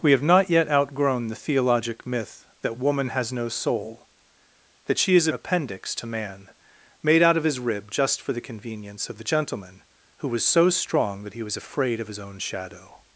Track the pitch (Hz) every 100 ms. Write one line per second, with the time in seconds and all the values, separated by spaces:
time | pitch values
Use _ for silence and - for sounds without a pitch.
0 | 151 135 147 185 185 165 151 143 139 139
1 | 139 127 113 110 - 135 127 120 113 117
2 | 127 123 104 - _ _ 123 117 135 143
3 | 131 135 117 123 120 - 147 117 110 113
4 | _ _ _ _ _ _ _ _ - 135
5 | - 180 156 127 - 180 131 98 - -
6 | 117 113 104 98 98 _ _ _ _ _
7 | 151 160 170 165 156 131 120 104 104 -
8 | 135 - - 120 - 110 113 110 101 104
9 | - 107 107 156 151 113 92 92 _ _
10 | _ _ 139 117 - 170 180 175 - 156
11 | 107 98 104 113 107 104 - - 131 113
12 | 107 101 101 98 - 95 92 92 92 -
13 | _